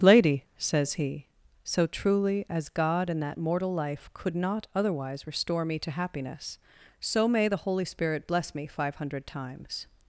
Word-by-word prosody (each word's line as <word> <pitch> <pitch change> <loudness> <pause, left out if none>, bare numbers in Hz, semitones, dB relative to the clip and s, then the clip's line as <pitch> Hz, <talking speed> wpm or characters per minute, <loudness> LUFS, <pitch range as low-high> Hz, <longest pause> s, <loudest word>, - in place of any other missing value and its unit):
"Lady," 185 - +10
says 145 -2 +2
he, 145 -2 -3 0.4
"so 175 - +3
truly 200 +3 +2
as 160 -3 -3
God 170 +3 +1
in 165 -2 0
that 145 0 -4
mortal 175 +3 0
life 145 -4 -3
could 180 -3 -3
not 195 +5 -1
otherwise 150 -9 -1
restore 165 +2 0
me 160 -1 -1
to 160 - -4
happiness, 150 -6 -5 0.4
so 220 0 +3
may 220 -3 +5
the 200 -2 +1
Holy 185 +2 -1
Spirit 160 -2 -2
bless 175 -3 0
me 145 +1 -5
five 145 -1 -3
hundred 140 -2 -6
times!" 130 -2 -8
165 Hz, 165 wpm, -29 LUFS, 145-185 Hz, 0.4 s, Lady